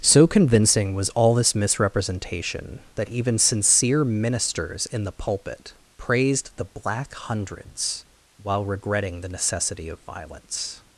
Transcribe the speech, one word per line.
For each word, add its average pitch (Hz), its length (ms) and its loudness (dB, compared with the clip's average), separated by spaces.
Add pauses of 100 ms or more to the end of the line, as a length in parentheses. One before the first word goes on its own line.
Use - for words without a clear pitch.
So - 220 8
convincing 110 680 4
was 98 140 -2
all 117 260 4
this 120 180 2
misrepresentation 98 1300 -2 (160)
that 107 140 -4
even 120 280 0
sincere 123 680 4
ministers 110 840 -2
in 113 160 -4
the 95 80 -4
pulpit - 640 -8 (260)
praised 131 580 0
the 110 80 -6
Black 107 480 -6
Hundreds - 880 -8 (380)
while 101 240 -2
regretting 98 560 -4
the 80 80 -10
necessity 87 600 -4
of 82 180 -12
violence. - 760 -12 (160)